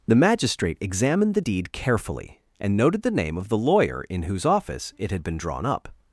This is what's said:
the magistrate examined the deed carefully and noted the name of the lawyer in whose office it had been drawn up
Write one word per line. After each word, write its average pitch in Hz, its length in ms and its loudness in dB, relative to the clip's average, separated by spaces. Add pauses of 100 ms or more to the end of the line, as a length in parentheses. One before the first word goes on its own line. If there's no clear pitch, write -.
the 113 80 6
magistrate 131 640 2
examined 143 540 0
the 208 60 2
deed 95 340 -2
carefully - 680 -4 (200)
and 101 160 0
noted 165 260 2
the 247 80 0
name 85 260 -2
of 98 120 -6
the 110 80 2
lawyer 113 520 2
in 90 140 -2
whose 90 220 -4
office 160 520 -2
it - 140 -4
had 90 140 -4
been 85 120 -4
drawn 78 280 -6
up - 240 -4 (240)